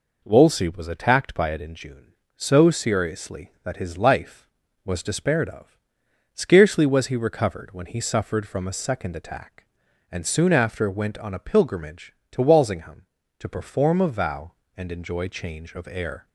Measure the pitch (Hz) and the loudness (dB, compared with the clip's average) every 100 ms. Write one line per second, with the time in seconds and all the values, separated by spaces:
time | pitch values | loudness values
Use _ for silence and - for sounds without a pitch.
0 | _ _ - 110 156 - 87 - 82 82 | _ _ 4 6 6 4 -4 -6 -10 -4
1 | - 131 - - 80 78 78 82 71 69 | 2 2 0 -4 -4 -4 -10 -14 -18 -20
2 | _ _ _ _ - 139 170 156 117 98 | _ _ _ _ 4 6 6 4 -2 -2
3 | 87 - - 71 90 _ - 90 92 85 | -2 -8 -14 -14 -16 _ -10 -8 -8 0
4 | 120 107 - - _ _ _ _ - 90 | 2 2 -2 -20 _ _ _ _ -6 -6
5 | - - - 160 131 71 - _ _ _ | -4 -4 -2 -2 -4 -8 -20 _ _ _
6 | _ _ _ - - 180 208 - 147 135 | _ _ _ -14 6 8 8 6 2 2
7 | 120 123 110 - 104 - - 92 87 117 | 0 -4 -4 -2 -2 -2 -16 -14 -8 -6
8 | - 113 - 110 104 98 92 - - 131 | -2 -2 0 -4 -4 -6 -6 -6 -6 -6
9 | 92 85 - - - _ _ _ _ _ | -6 -10 -10 -14 -14 _ _ _ _ _
10 | _ 87 82 - 180 147 113 - 104 98 | _ -8 -4 0 4 4 2 0 -2 -2
11 | 104 - 110 92 - - - 90 76 80 | -6 -6 -10 -10 0 0 0 -4 -10 -16
12 | - _ _ - 131 160 113 87 80 71 | -20 _ _ -2 4 6 4 -4 -10 -20
13 | _ _ _ _ - 92 - - 147 175 | _ _ _ _ -10 -10 -6 0 2 2
14 | 185 104 82 71 78 _ _ - 90 87 | 0 -2 -4 -6 -14 _ _ -12 -10 -10
15 | 85 87 92 - 87 78 80 90 82 92 | -6 -6 -6 -8 -10 -12 -14 -14 -10 -8
16 | 82 - _ | -8 -8 _